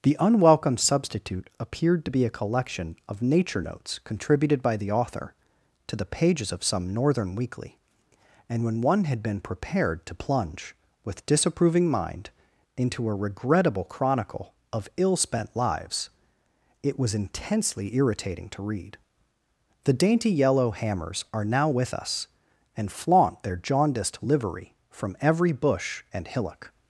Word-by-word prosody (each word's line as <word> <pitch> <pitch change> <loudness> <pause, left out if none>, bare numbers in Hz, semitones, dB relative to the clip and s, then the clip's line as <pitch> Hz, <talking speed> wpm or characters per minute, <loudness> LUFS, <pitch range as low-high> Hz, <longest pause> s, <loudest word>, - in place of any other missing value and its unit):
The 140 +3 +4
unwelcome 165 - +7
substitute 110 -10 0
appeared 165 +8 0
to - - -4
be 130 -1 +2
a 115 - +1
collection 105 -8 -4
of 105 +2 -9
nature 145 - +2
notes 80 -2 -7
contributed 145 +6 +1
by 120 -3 +1
the 105 -1 -5
author 120 +2 -2 0.5
to - - -6
the - - -4
pages 165 - +1
of 85 +2 -8
some 95 -2 0
Northern 120 -6 +1
weekly, 125 +2 -8 0.7
and 115 0 -3
when 115 0 -1
one 185 - +4
had 125 -8 -3
been 105 -3 -3
prepared 80 +1 -3
to - - -11
plunge 110 - -4 0.3
with - - -10
disapproving 170 +3 +4
mind 95 - -3 0.5
into 125 -2 -1
a 105 - -2
regrettable 125 - +1
chronicle 130 -5 -2 0.2
of 110 -3 -6
ill 185 0 +3
spent 115 -7 -1
lives 125 +1 -2 0.7
it 140 -1 -2
was 120 -5 0
intensely 105 - -2
irritating 105 -9 -1
to - - -12
read 100 -1 -7 0.9
"the 140 - +5
dainty 225 - +4
yellow 135 - +4
hammers 100 -4 -4
are 110 -2 -2
now 135 +8 +3
with 125 -4 0
us - - -3 0.5
and 105 -4 -5
flaunt 180 - +4
their 90 -3 -4
jaundiced 135 +2 0
livery 125 - -1 0.2
from 95 -4 -7
every 165 +3 +4
bush 125 - -1
and - - -8
hillock." - - -7
125 Hz, 145 wpm, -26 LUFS, 105-150 Hz, 0.9 s, unwelcome